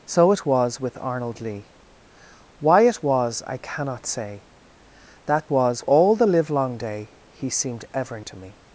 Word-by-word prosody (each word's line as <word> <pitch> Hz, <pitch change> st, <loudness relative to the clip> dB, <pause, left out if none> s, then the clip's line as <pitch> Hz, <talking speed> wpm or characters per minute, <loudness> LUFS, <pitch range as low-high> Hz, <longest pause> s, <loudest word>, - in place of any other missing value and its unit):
So 175 Hz, 0 st, +5 dB
it 205 Hz, -, -1 dB
was 125 Hz, -3 st, +1 dB
with 125 Hz, -2 st, -7 dB
Arnold 125 Hz, -3 st, -7 dB
Lee. 105 Hz, -3 st, -10 dB, 0.9 s
Why 165 Hz, +7 st, +6 dB
it 235 Hz, -1 st, +4 dB
was 125 Hz, -6 st, 0 dB
I 130 Hz, -, -7 dB
cannot 130 Hz, -3 st, -8 dB
say 105 Hz, -2 st, -6 dB, 0.8 s
That, 150 Hz, +1 st, 0 dB
was 125 Hz, -3 st, +1 dB
all 180 Hz, +10 st, +5 dB
the 235 Hz, -, +4 dB
livelong 150 Hz, -8 st, +1 dB
day 105 Hz, -2 st, -9 dB, 0.2 s
He 135 Hz, -, -8 dB
seemed 120 Hz, -2 st, -3 dB
ever 130 Hz, -4 st, -6 dB
to 105 Hz, -, -14 dB
me. 95 Hz, +2 st, -19 dB
130 Hz, 160 wpm, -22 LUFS, 115-150 Hz, 0.9 s, Why